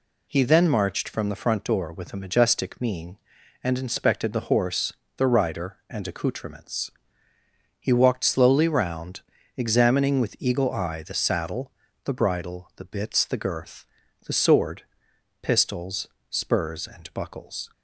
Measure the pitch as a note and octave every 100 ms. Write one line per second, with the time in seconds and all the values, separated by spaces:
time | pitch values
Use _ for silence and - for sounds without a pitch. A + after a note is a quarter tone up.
0 | _ _ _ C#3 B2 D#3+ F3 A#2+ G2 -
1 | - - G#2 G#2 A#2+ G#2+ - G#2 E2 F2
2 | F2 G2 F#2+ B2 A#2 - - - B2 F2
3 | E2+ F#2+ _ _ - _ B2+ B2+ C3 -
4 | B2+ - A2 G#2+ - A#2+ F2+ - - -
5 | _ _ C3 A#2+ E2+ E2 F2+ - _ A#2
6 | F2+ - C#3 - D#2 D2 - - - _
7 | _ _ _ _ _ _ _ _ - B2
8 | B2+ B2+ - - B2+ C3+ E3 C#3+ F2 E2
9 | E2+ F#2 _ _ _ - A#2 A2+ A#2+ C3+
10 | C#3 C#3 A2 - C3 B2+ C3+ A2 F2 D#2+
11 | D#2 - - F2 E2 G2+ C#3 _ _ _
12 | - B2+ G#2 F2+ F2 F2+ F2 - - G#2
13 | G#2+ - - A#2 G2 E2 - - _ _
14 | _ _ - - - C#3+ D#2+ E2 _ _
15 | _ _ _ _ - A#2 - F#2 F2+ G2
16 | - _ _ - - A2+ D#2+ D#2+ - -
17 | E2 - F2 - - - - _